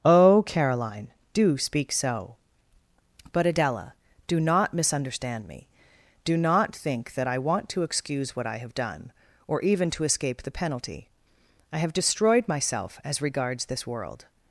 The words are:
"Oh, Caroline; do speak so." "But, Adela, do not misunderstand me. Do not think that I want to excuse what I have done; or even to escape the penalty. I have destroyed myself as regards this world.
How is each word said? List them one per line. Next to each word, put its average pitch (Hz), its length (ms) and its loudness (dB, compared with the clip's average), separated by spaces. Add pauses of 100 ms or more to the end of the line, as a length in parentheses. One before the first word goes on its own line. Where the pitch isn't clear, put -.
"Oh, 185 420 8
Caroline; 120 680 -2 (220)
do 190 240 4
speak - 340 -2
so." 117 440 -4 (960)
"But, 170 140 2
Adela, 147 480 0 (340)
do 170 120 0
not 165 340 2
misunderstand 131 720 -4
me. 73 200 -16 (580)
Do 165 120 2
not 165 380 2
think 123 380 -6
that 131 140 -2
I 127 100 -2
want 156 320 -2
to 185 140 -4
excuse 139 520 -4
what 143 120 -4
I 110 100 -6
have 117 160 -12
done; 113 380 -6 (360)
or 151 140 -2
even 180 300 2
to - 120 -6
escape 143 380 -2
the 139 100 -10
penalty. - 560 -6 (640)
I 156 60 -6
have 160 160 -2
destroyed 220 540 2
myself 127 560 -4
as 143 180 -4
regards 131 440 -4
this - 200 -8
world. 110 400 -10 (240)